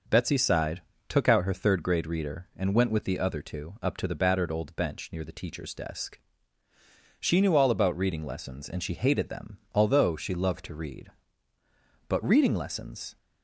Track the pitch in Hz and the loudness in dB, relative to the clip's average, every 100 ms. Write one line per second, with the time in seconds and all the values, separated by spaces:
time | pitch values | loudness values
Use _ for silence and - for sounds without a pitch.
0 | _ 113 - 135 - 85 78 85 _ _ | _ 2 4 0 4 4 2 -2 _ _
1 | _ 143 131 110 92 92 107 92 92 85 | _ 0 4 4 2 0 2 2 2 0
2 | 80 82 73 82 - - 95 104 120 107 | 0 -4 -4 -6 -14 -4 2 2 2 0
3 | 101 92 92 78 - 73 78 98 85 - | 0 0 0 -2 -8 -10 -10 -6 -6 -4
4 | 90 80 92 92 85 80 76 - 80 73 | -4 0 2 2 0 -2 -4 -4 -4 -4
5 | - 82 80 - 87 - - - - - | -10 -8 -8 -8 -10 -8 -12 -10 -10 -8
6 | - - _ _ _ _ _ _ _ _ | -12 -14 _ _ _ _ _ _ _ _
7 | _ _ - 180 196 156 135 104 95 82 | _ _ 0 2 4 4 4 4 2 2
8 | 95 80 76 65 - 65 69 90 - 85 | -2 -2 -6 -8 -8 -12 -6 -6 -4 0
9 | 131 117 - - - 104 _ 104 107 143 | 2 2 -2 -8 -12 -18 _ 2 4 4
10 | 101 80 - 87 92 87 - 76 78 50 | 4 0 -4 0 0 -2 -8 -8 -8 -8
11 | - _ _ _ _ _ _ _ _ _ | -16 _ _ _ _ _ _ _ _ _
12 | _ 92 - 247 262 104 71 - - 117 | _ 0 4 4 4 0 -2 -8 -10 -12
13 | - - _ _ | -14 -16 _ _